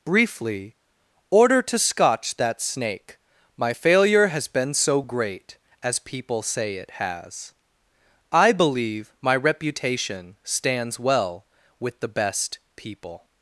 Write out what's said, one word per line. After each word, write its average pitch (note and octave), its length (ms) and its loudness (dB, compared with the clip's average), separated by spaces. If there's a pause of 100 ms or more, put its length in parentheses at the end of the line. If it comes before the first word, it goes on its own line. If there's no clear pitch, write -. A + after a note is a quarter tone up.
Briefly, A2+ 680 -2 (540)
order A#3+ 320 6
to A#3+ 160 -4
scotch - 600 0
that A#2 240 -2
snake, - 560 -6 (380)
my A#2+ 180 -2
failure G3+ 560 4
has D#3 200 -4
been C3 260 -2
so C#3+ 280 2
great A#2+ 580 -6 (240)
as B2 180 -2
people A#2+ 420 -6
say G#2+ 340 -4
it - 160 -12
has. F2+ 640 -10 (760)
I F#3+ 200 6
believe B2 680 -2
my C3 140 2
reputation B2+ 1080 -4
stands A#2+ 560 -4
well A2 460 0 (340)
with B2 200 -6
the A#2 80 -4
best G#2 500 -4 (180)
people. F#2 520 -14 (140)